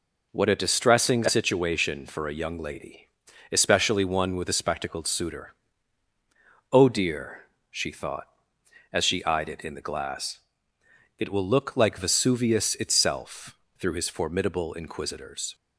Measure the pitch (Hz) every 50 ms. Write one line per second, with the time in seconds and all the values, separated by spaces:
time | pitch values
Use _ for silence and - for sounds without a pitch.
0 | _ _ _ _ _ _ - - 98 101 98 - 95 87 - - - 127 117 117
1 | - - 131 117 110 110 - 117 - - 107 90 87 85 82 78 - - 76 71
2 | 67 67 - 82 78 76 73 78 80 80 85 82 80 73 73 - - - - -
3 | _ _ _ _ _ - - - - - 92 92 - - 107 95 - - 110 101
4 | 98 90 92 95 92 92 92 90 87 - 92 - - 85 85 - - 85 - 85
5 | 80 - - - 90 82 71 69 67 - _ _ _ _ _ _ _ _ _ _
6 | _ _ _ _ _ _ _ _ _ _ _ _ _ _ - 127 135 127 101 107
7 | 95 85 76 71 65 - - - - _ _ _ _ _ - - - 80 - -
8 | - 73 69 - - _ _ _ _ _ _ _ _ _ _ - _ _ - 87
9 | - - 95 87 - 82 80 78 76 76 71 - - 80 71 69 - - 76 76
10 | 69 69 67 67 - - - - _ _ _ _ _ _ _ _ _ _ _ _
11 | _ _ _ _ 110 - 95 101 95 92 120 139 - - - 131 113 101 - -
12 | 92 90 - - - 131 127 117 123 113 113 107 - - - - 107 - - -
13 | - 82 71 65 60 - - - - - - _ _ _ _ _ - 90 78 87
14 | 82 - - - 87 78 85 95 92 98 85 90 85 80 - 85 82 76 - -
15 | 76 71 - - 67 - - - - - - _ _ _ _